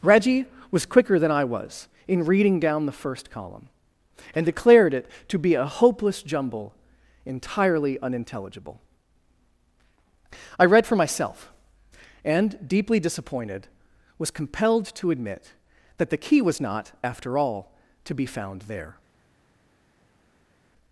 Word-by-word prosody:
Reggie 240 +8 +5 0.3
was 175 -3 0
quicker 215 -8 +4
than 165 -1 +2
I 145 -1 +2
was 120 -6 -8 0.2
in 180 -3 0
reading 190 +1 +3
down 155 -2 0
the 140 - -4
first 135 -2 -10
column - - -16 0.6
and 160 +1 -1
declared 205 - +7
it 130 -2 -4 0.2
to 195 - -2
be 175 +1 +2
a 145 - 0
hopeless 210 - +2
jumble 130 -9 -6 0.5
entirely 145 +1 -1
unintelligible. 120 -6 -9 1.8
I 180 - +8
read 220 +4 +7
for 230 - +1
myself, 165 -8 -2 0.7
and, 185 +8 0
deeply 215 +5 +1
disappointed, 120 - -7 0.5
was 160 0 -4
compelled 220 +9 -1
to 185 -6 -2
admit 115 -10 -8 0.4
that - - -2
the 155 - -2
key 295 - +3
was 165 - -1
not, 105 +2 -6
after 125 +2 -6
all, 120 -10 -3 0.3
to - - -8
be 135 - -3
found 95 -6 -11
there. 105 0 -12
160 Hz, 125 wpm, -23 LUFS, 130-200 Hz, 1.8 s, I